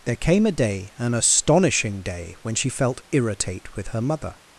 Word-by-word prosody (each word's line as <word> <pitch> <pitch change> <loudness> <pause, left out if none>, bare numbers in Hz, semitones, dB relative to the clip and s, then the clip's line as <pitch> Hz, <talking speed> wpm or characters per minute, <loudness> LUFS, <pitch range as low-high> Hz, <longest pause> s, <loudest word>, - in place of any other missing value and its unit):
There 120 - -3
came 175 - +2
a 220 - +2
day 105 - -3
an 120 0 -3
astonishing 115 - +4
day 85 -2 -10
when 115 0 -7
she 130 - 0
felt 125 0 -2
irritate 105 - -3
with 100 -3 -9
her 110 - -6
mother. 155 +5 -5
115 Hz, 185 wpm, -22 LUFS, 100-145 Hz, -, astonishing